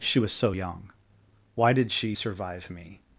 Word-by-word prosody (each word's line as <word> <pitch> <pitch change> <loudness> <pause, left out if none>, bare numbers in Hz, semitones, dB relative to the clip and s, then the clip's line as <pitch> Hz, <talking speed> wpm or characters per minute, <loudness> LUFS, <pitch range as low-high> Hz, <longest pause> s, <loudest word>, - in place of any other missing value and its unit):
she 135 - +3
was 105 -5 +1
so 120 -5 +3
young! 90 -2 -7 0.7
Why 115 +1 +5
did 130 -5 +1
she 105 +3 0
survive 90 -4 -5
me? 90 +1 -16
100 Hz, 170 wpm, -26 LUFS, 90-115 Hz, 0.7 s, Why